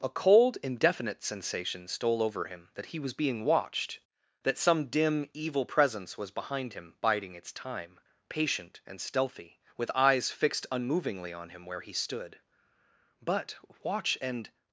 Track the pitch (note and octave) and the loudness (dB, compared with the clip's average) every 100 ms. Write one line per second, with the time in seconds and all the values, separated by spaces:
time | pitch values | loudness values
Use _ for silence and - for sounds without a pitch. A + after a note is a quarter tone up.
0 | C3 - F#3+ G#3 B3 - C#3 A#2+ D#3+ F3 | -4 2 10 10 10 2 -6 4 4 4
1 | A#2 - - G#2 - F#2 F2+ F#2 F2+ - | -4 -4 -6 -6 -4 -4 -4 -8 -8 -2
2 | A#2 A#2 A2 G#2 F2 F2+ E2+ - - D#3+ | 2 2 2 0 -6 -8 -12 -12 -8 -6
3 | C#3 B2 D3 A#2 A2+ D#3 - - - - | -6 -2 -2 0 2 2 2 -6 -6 -10
4 | _ _ _ _ C3+ C3 - E3 C3+ D3 | _ _ _ _ -4 2 2 4 2 2
5 | D#3 D3+ C#3+ D3+ D#3 C#3 B2 - C#3+ A2 | 2 0 -4 -8 -2 -2 2 4 4 2
6 | F2+ - G2+ - - C#3 B2+ G2 E2+ _ | -8 -8 -6 -6 -4 -6 -6 -10 -14 _
7 | A2+ G#2+ F#2+ F2 - - C3 A2+ E2+ F#2 | 2 2 -2 -14 -14 -12 -8 -8 -8 -16
8 | _ _ _ D#3 D3+ - F2 - - F#2+ | _ _ _ -2 -2 -2 -8 -18 -16 -10
9 | - C3 C3 - E2+ _ _ - A#2 B2+ | -4 -2 -2 -4 -18 _ _ -6 -2 4
10 | C3+ C3+ - - D3 - - B2+ B2 E3+ | 4 4 0 0 0 0 -4 -4 0 0
11 | C#3 F#2+ F2+ E2+ E2+ F2+ F2+ F2+ - F#2+ | 0 -4 -8 -8 -12 -14 -8 -8 -6 -6
12 | - A#2+ F2 - _ _ _ _ _ _ | -6 -6 -8 -14 _ _ _ _ _ _
13 | _ _ A#2+ F#3+ - - - - D#3+ G3+ | _ _ -2 -2 -4 -14 -18 -8 -4 -2
14 | - - C3 B2 G#2+ _ _ | -2 -2 -4 -4 -8 _ _